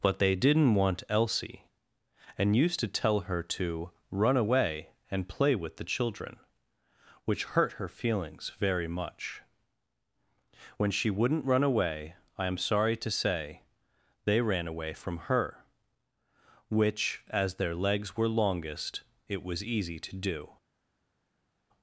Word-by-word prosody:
But 100 -1 +3
they 95 -1 +4
didn't 140 +4 +6
want 95 -2 +2
Elsie, 110 +1 0 0.7
and 105 +2 +3
used 165 +8 +3
to 115 - 0
tell 105 +1 +2
her 90 -4 -3
to 85 -1 -3 0.2
"run 110 +7 +3
away 105 -10 +2 0.2
and 95 -1 -2
play 140 +9 +3
with 85 -5 -7
the - - -8
children," 120 -4 -3 0.9
which - - -1
hurt - - +3
her - - -6
feelings 105 -9 -3
very 90 -4 +1
much. 85 +1 -6 1.4
When 105 -1 +2
she 110 +3 +2
wouldn't 120 +11 +1
run 130 +1 +4
away, 85 - 0 0.2
I 95 - -1
am 90 0 -1
sorry 105 +4 +3
to 110 0 -4
say 80 -7 -1 0.6
they 105 +3 +4
ran 95 -7 0
away 80 -1 -5
from 85 -3 -6
her, - - 0 1.0
which, 105 -1 +1
as 95 -1 0
their 85 - -1
legs 100 +3 -1
were 115 0 +2
longest, 95 -9 -1 0.3
it 100 -3 -4
was 90 +2 -4
easy 100 -8 -2
to 90 - -9
do. 95 -6 -4
100 Hz, 135 wpm, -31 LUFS, 85-110 Hz, 1.4 s, didn't